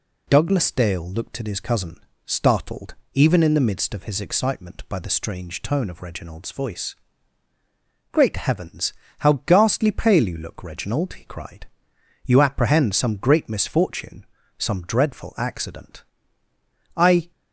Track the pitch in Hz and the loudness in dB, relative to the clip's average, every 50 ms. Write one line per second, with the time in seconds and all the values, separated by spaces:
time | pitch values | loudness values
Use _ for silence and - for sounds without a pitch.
0 | _ _ _ _ _ _ 139 147 165 170 196 175 - - - - 120 104 95 87 | _ _ _ _ _ _ 4 4 4 4 0 0 0 -2 0 0 0 2 0 -2
1 | 82 90 92 110 113 - - - 110 107 101 - - - 123 107 90 82 - - | -4 -4 -4 -6 -6 -6 -8 -8 -6 -6 -6 -6 -2 -2 -2 -2 -2 -6 -12 -16
2 | _ _ _ _ _ - - - - 131 113 98 - - 90 - - - - - | _ _ _ _ _ -8 -8 2 4 4 4 4 0 -6 -10 -10 -10 -14 -16 -20
3 | _ _ _ 135 143 156 165 175 160 151 151 151 135 107 98 - - - - 98 | _ _ _ 4 4 6 6 4 4 4 4 4 2 2 0 -2 -4 -6 -6 -8
4 | - - 98 101 101 - - - - 131 135 - 90 90 - - - _ - 95 | -6 -6 -6 -6 -6 -6 -4 -4 -2 -4 -4 -6 -10 -16 -14 -14 -10 _ -8 -8
5 | 87 98 - - - 113 95 90 90 87 - - - - 147 143 123 92 85 - | -4 -4 -4 -4 -4 -6 -6 -6 -8 -8 -10 -8 -4 -2 -2 0 -2 -4 -6 -10
6 | 90 87 82 - 90 85 80 82 82 - - - 139 117 87 - - - - _ | -12 -12 -12 -12 -12 -12 -14 -12 -12 -12 -8 -6 -6 -6 -6 -8 -10 -10 -12 _
7 | _ _ _ _ _ _ _ _ _ _ _ _ _ _ _ _ _ _ _ _ | _ _ _ _ _ _ _ _ _ _ _ _ _ _ _ _ _ _ _ _
8 | _ _ - 311 - - - - - - 120 95 90 82 - - - - - - | _ _ 2 2 2 4 2 -2 -2 -2 -2 -2 -6 -14 -10 -8 -8 -8 -8 -10
9 | _ _ _ _ - 147 151 131 _ - 170 196 220 214 - - 214 214 208 - | _ _ _ _ 2 2 2 2 _ 4 6 6 6 4 2 0 0 0 0 2
10 | - 226 208 165 117 92 85 80 80 82 _ - - 85 78 - - 101 110 143 | 2 4 4 4 2 0 -4 -8 -10 -12 _ -12 -12 -12 -10 -8 -4 -2 -2 -2
11 | 185 180 - - - _ - 82 71 - 85 104 - - _ _ _ _ _ _ | -2 -4 -8 -16 -16 _ -12 -12 -12 -12 -14 -16 -18 -18 _ _ _ _ _ _
12 | _ _ _ _ _ - 120 131 147 135 - - 117 104 143 160 143 107 98 - | _ _ _ _ _ 4 6 6 6 4 2 0 2 4 4 4 4 2 0 0
13 | - 117 107 98 - 123 147 165 - - 110 101 - - - 160 180 - - - | -2 -2 -2 0 2 4 4 2 2 -4 -4 -4 -4 0 2 0 0 0 -2 -12
14 | - - - - - _ _ _ _ _ _ _ - - 107 90 87 - - 117 | -12 -12 -16 -18 -20 _ _ _ _ _ _ _ -4 -4 -4 -4 -4 -2 0 0
15 | 143 147 - - - 82 - - 120 123 - - - 95 71 73 73 - - - | 0 0 -2 -12 -14 -12 -6 -6 -6 -6 -4 -8 -10 -8 -10 -14 -16 -16 -20 -20
16 | _ _ _ _ _ _ _ _ _ _ _ _ _ _ _ _ _ _ - 175 | _ _ _ _ _ _ _ _ _ _ _ _ _ _ _ _ _ _ 0 2
17 | 170 180 180 175 165 - _ _ _ _ | 4 4 4 4 0 -4 _ _ _ _